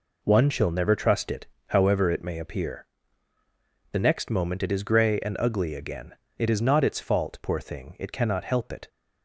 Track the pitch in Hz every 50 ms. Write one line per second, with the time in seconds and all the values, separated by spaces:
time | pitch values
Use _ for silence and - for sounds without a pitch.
0 | _ _ _ _ _ - 104 113 135 143 - - 113 87 82 90 90 92 107 -
1 | - 117 104 - - - - - - - _ _ _ _ - 98 95 98 101 95
2 | 98 87 85 - - 90 85 82 80 - - 95 85 69 64 - - _ _ _
3 | _ _ _ _ _ _ _ _ _ _ _ _ _ _ _ _ _ _ - 95
4 | 98 131 160 - - - 113 98 87 87 92 92 98 90 98 95 101 - 110 113
5 | 113 110 107 101 - 104 104 - - 123 110 104 90 80 73 71 71 71 71 64
6 | 62 - - _ _ _ _ - 117 110 113 101 113 127 139 156 143 113 - -
7 | - - 110 90 80 - - - - - 85 78 - - 80 69 64 - - -
8 | - 95 - - 123 110 101 90 - - 127 127 - _ - - - _ _ _
9 | _ _ _ _